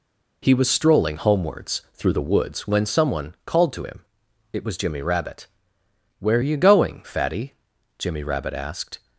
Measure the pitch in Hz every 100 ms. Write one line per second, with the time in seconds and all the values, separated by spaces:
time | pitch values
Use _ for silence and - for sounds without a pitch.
0 | _ _ _ _ - 127 131 - 160 147
1 | 80 78 107 104 80 - - - _ _
2 | 98 80 73 101 - - - 104 104 -
3 | 156 82 73 - - 165 170 - 76 -
4 | _ _ _ _ _ 104 101 92 92 73
5 | 73 87 76 - - _ _ _ _ _
6 | _ _ 101 117 139 147 185 202 98 -
7 | - - 69 87 135 _ _ _ _ _
8 | 90 78 71 71 73 69 71 - - -
9 | _